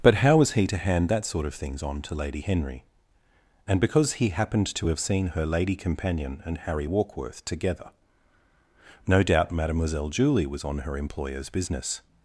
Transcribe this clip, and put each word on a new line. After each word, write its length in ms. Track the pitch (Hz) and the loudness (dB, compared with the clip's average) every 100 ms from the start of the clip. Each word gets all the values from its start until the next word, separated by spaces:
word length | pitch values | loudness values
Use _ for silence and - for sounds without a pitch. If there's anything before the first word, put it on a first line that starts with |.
But 140 | - | 8
how 220 | 110 135 160 | 8 6 6
was 160 | 139 | 6
he 120 | 120 95 | 4 0
to 100 | 95 | 0
hand 320 | 101 87 87 | 2 2 2
that 160 | 110 | 0
sort 200 | - 85 | -2 -4
of 80 | 73 | -4
things 300 | - 73 69 | -6 -8 -6
on 180 | 73 71 | -6 -8
to 120 | - | -8
Lady 260 | 78 71 73 | -6 -6 -6
Henry? 440 | 87 90 69 65 _ _ _ _ _ _ _ _ - | 0 0 0 -8 _ _ _ _ _ _ _ _ -2
and 100 | 95 | 2
because 340 | 110 151 147 | 4 2 2
he 160 | - 117 | 0 -2
happened 360 | 90 110 110 95 | 0 0 0 0
to 140 | - 85 | -2 -2
have 120 | 80 | -2
seen 280 | - 95 92 | -2 -2 -2
her 160 | 82 | -2
lady 320 | 78 82 92 95 | -2 0 -2 -2
companion 640 | 92 80 95 85 69 69 82 | -4 -2 -2 -4 -6 -8 -8
and 100 | 82 | -8
Harry 300 | - 78 | -4 -4
Warkworth 600 | 73 101 101 - 62 - | -2 -2 -2 -6 -10 -12
together? 460 | - 85 95 85 - _ _ _ _ _ _ _ _ _ - - - | -10 -4 -4 -4 -10 _ _ _ _ _ _ _ _ _ -20 -10 4
No 160 | 95 | 4
doubt 260 | 95 80 87 | 6 4 2
Mademoiselle 600 | 85 78 80 80 78 76 | -2 0 0 0 -2 -4
Julie 360 | 76 139 123 71 | 0 2 2 0
was 180 | 71 | -4
on 160 | 73 73 | -6 -6
her 160 | 71 69 | -6 -6
employer's 540 | 73 - 69 67 69 | -6 -6 -6 -8 -6
business. 520 | 95 87 69 - - _ _ | -6 -4 -6 -6 -10 _ _